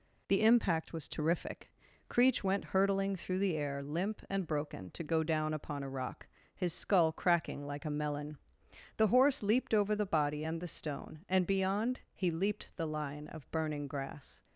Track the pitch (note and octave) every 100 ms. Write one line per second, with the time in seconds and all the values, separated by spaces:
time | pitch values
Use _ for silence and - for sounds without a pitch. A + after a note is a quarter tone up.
0 | _ _ - F#3+ A3 A#3+ - D#3+ - D#3+
1 | - - D3+ F3 - - - _ _ _
2 | _ - B3+ - F#3+ G3 - F#3 G3 G3
3 | G3 F#3+ - F#3 G3 D#3 C#3+ C#3 C#3+ D#3+
4 | G3+ G#3+ - G3 E3 D3+ D3+ C#3 F#2 -
5 | D3+ D#3+ D#3 D#3 D#3 D#3 - C#3+ C#3 C3
6 | B2+ - - _ _ _ F3 - - F#3+
7 | D#3+ - F#3 E3+ - C#3 C#3+ C#3+ D3+ D3
8 | D3+ D3 D3 D3 _ _ _ - - -
9 | G#3+ B3 C#4 C#4 G3+ A#3+ - G#3+ G3+ G#3
10 | G3 D#3+ D3 D3 D#3 E3 E3+ - D#3 C#3+
11 | - D3+ - F#3 F3+ F#3+ F#3+ G3+ A#3 B3+
12 | - _ F3+ E3 G3+ G#3 - - D#3+ D3+
13 | C#3+ D3 D3+ D#3 - D#3+ D#3 D3 C#3+ C#3+
14 | C3+ C#3+ - - _